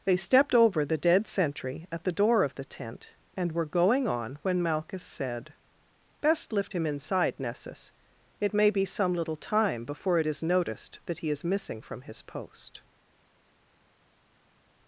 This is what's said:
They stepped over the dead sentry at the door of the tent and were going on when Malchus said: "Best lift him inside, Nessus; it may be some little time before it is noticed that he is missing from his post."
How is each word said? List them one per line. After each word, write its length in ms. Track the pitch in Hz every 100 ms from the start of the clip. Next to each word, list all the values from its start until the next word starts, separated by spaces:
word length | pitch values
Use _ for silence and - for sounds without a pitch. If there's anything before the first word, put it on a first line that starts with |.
They 140 | - 185
stepped 380 | - 262 285
over 280 | 240 226 165
the 140 | 147 156
dead 300 | 170 185 226
sentry 580 | - 151 - 131 151 165
at 140 | 170
the 60 | -
door 320 | 170 208 233
of 120 | 143
the 100 | -
tent 480 | 135 - 120 - - _ _ -
and 140 | 175
were 160 | 160 156
going 400 | 175 180 262 240
on 320 | 120 113 143
when 200 | 190 180
Malchus 440 | 170 156 156 185
said: 480 | - - 131 120 123 - _ _ _ _ _ _
"Best 300 | 294 320 -
lift 220 | 208 196
him 160 | 175 160
inside, 540 | 143 - 190 156 -
Nessus; 500 | 127 120 - 92 - _ _ _ _ _
it 160 | 202
may 160 | 208 214
be 140 | 196
some 280 | 190 - 185
little 240 | 175 160 156
time 480 | - 214 208 120
before 340 | 127 147 190 175
it 80 | 151
is 160 | 147
noticed 560 | 165 180 170 107 - - -
that 120 | 165
he 120 | 156
is 120 | 147
missing 380 | 170 196 - 110
from 220 | - 120
his 180 | - 110
post." 600 | - - - - - - _ _ _ _ _ _ _ _ _ _ _ _ _ _ _ _ _ _ _ _